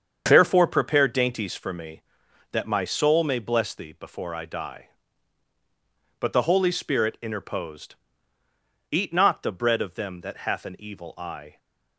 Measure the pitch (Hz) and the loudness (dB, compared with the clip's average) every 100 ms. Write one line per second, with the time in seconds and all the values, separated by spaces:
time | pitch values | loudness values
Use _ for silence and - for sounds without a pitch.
0 | _ _ - 147 180 180 175 151 131 147 | _ _ 6 8 8 6 4 2 2 2
1 | 135 127 127 120 98 - 98 87 82 78 | 2 2 0 -2 -8 -6 -8 -8 -10 -14
2 | _ _ _ _ _ 113 104 101 92 - | _ _ _ _ _ -6 -2 -2 -2 0
3 | 151 160 156 127 104 117 107 - 80 76 | 2 2 2 -4 0 0 0 -8 -14 -14
4 | 85 - 87 82 82 85 76 65 - _ | -14 -10 -8 -8 -8 -8 -8 -12 -20 _
5 | _ _ _ _ _ _ _ _ _ _ | _ _ _ _ _ _ _ _ _ _
6 | _ _ 120 127 120 190 185 175 - 131 | _ _ 0 2 4 2 2 -2 -2 0
7 | 110 - 113 107 - 98 82 76 - - | 0 -2 -6 -6 -6 -6 -6 -12 -18 -20
8 | _ _ _ _ _ _ _ _ _ 170 | _ _ _ _ _ _ _ _ _ -4
9 | 202 170 190 - 113 92 120 113 98 - | -2 2 2 2 -6 0 0 2 -2 -4
10 | 101 90 92 - - 101 98 90 104 98 | -8 -6 -10 -8 -6 -6 -6 -12 -14 -12
11 | 85 - 87 78 76 _ _ _ _ | -14 -10 -10 -10 -14 _ _ _ _